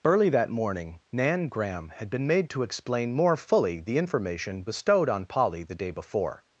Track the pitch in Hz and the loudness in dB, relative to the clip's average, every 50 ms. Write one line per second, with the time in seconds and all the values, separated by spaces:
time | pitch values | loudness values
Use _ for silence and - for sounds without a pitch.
0 | - 156 180 214 208 185 139 123 117 - 117 117 113 104 95 87 85 80 80 82 | 4 4 4 6 4 4 4 2 2 2 0 -2 -2 -2 -2 -4 -6 -8 -12 -16
1 | _ _ - 123 127 143 170 180 175 131 - 113 104 101 92 87 80 78 - - | _ _ -2 0 0 2 2 0 -2 -4 -2 -2 -2 -2 -2 -6 -8 -10 -12 -12
2 | 113 101 127 127 135 147 165 190 180 - - 139 123 117 - - _ - 123 120 | -8 -6 -4 -4 0 2 2 2 2 0 -4 -4 -4 -4 -6 -10 _ -4 -2 -2
3 | 120 120 120 139 170 175 165 139 - - 220 214 123 90 87 82 80 107 120 147 | -2 -2 0 2 4 4 2 2 2 2 4 4 4 2 -2 -4 -4 -2 0 0
4 | 180 175 - 127 98 90 87 82 - 104 95 95 92 - 107 - - - 208 190 | 0 0 -2 -2 -2 -2 -4 -4 -6 -6 -6 -6 -6 -8 -8 -2 2 2 4 4
5 | 165 131 107 98 95 - - 131 127 101 85 85 85 - 92 82 95 90 82 85 | 4 2 0 -2 -4 -2 2 2 2 2 0 -4 -8 -10 -6 -6 -6 -6 -6 -8
6 | - - - 107 90 73 - - _ _ _ _ | -10 -4 -2 -2 -2 -2 -4 -8 _ _ _ _